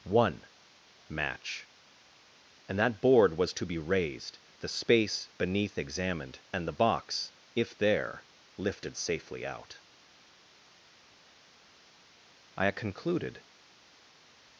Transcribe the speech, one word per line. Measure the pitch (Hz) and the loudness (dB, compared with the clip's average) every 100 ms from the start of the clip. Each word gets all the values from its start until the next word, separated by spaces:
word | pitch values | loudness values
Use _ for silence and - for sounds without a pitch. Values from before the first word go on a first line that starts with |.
One | 87 110 107 58 - - - - - - - | 4 4 4 0 -16 -20 -20 -20 -20 -20 -8
match! | 80 71 - - - - - - - - - - - - - - | -4 -4 -4 -10 -10 -14 -20 -20 -20 -20 -20 -20 -20 -20 -20 -6
and | 101 | 0
that | 120 110 | 0 2
board | 127 127 95 82 | 6 8 8 4
was | 87 | 0
to | - 85 | 0 -4
be | 82 | -4
raised, | 76 95 80 64 - - - - | 0 0 0 -6 -14 -18 -20 -12
the | - | -8
space | - - 117 107 - - - | -6 4 4 4 -4 -10 -6
beneath | 92 101 104 - | -2 0 0 -4
examined, | 71 69 92 85 65 - - | -6 -4 -2 -4 -8 -14 -8
and | 95 85 | -6 -6
the | 80 | 2
box, | 117 76 - - - - - - | 2 2 -4 -10 -10 -14 -8 -4
if | 113 - | -4 0
there, | 104 92 58 65 - - - - | 2 2 -2 -10 -18 -20 -20 -4
lifted | 95 - 78 64 | -4 -4 -10 -8
safely | - 80 - 65 65 | -4 -4 -6 -10 -8
out. | 58 - - - - - - - - - - - - - - - - - - - - - - - - - - - - - - | -10 -14 -20 -20 -20 -20 -20 -20 -20 -20 -20 -20 -20 -20 -20 -20 -20 -20 -20 -20 -20 -20 -20 -20 -20 -20 -20 -20 -20 -16 0
I | 98 | 0
concluded | - 107 - 170 175 64 - - - - - - - - - - - - | 0 -6 -4 -2 -2 -4 -10 -20 -20 -20 -20 -20 -20 -20 -20 -20 -20 -20